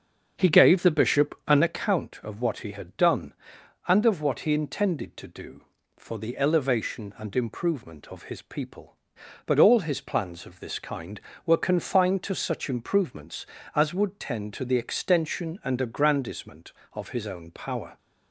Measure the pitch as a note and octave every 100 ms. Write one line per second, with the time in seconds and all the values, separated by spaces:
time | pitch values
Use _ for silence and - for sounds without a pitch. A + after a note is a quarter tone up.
0 | _ _ _ - F3+ E3+ C#3 F3+ F3+ D3+
1 | B2 - D3 - - C#3+ D#3+ - - F3
2 | - - A2 G#2 A#2+ - G#2 G2+ F2+ -
3 | F3 C3 C#2+ _ - - - _ - G3
4 | A3 E3+ D3 B2 D#3+ D3+ D3+ - G#3 D#3+
5 | F#2 - F#2 - C#2+ C#2 _ _ _ _
6 | - A2 A2 B2 C#3+ D#3+ C3+ A#2+ - -
7 | G#2 - G#2+ C3 A#2 - F3 C#3+ - D#2
8 | - F#2 - G#2 _ - B2+ - D#2 _
9 | _ _ - - - C#3 F#3 A#3+ D#3 C3+
10 | - B2 F#2 F2 - F2+ E2 - - F#2+
11 | E2+ G#2+ - - - D#3+ - F3+ - G3
12 | F#3 F#3+ - F3+ - D#3 - B2 - G3+
13 | D#3+ D#2 D2 - - - - D3 D3+ F3
14 | G3+ _ - A#2 G#2 - B2 B2 - -
15 | - F3 D#3+ - E3 F3 C3 B2+ B2 A#2
16 | D3+ C#3+ A#2+ F2 - D#2+ - _ _ G#2+
17 | G2+ B2 G#2 F2+ E2+ - - B2+ E2+ -
18 | _ _ _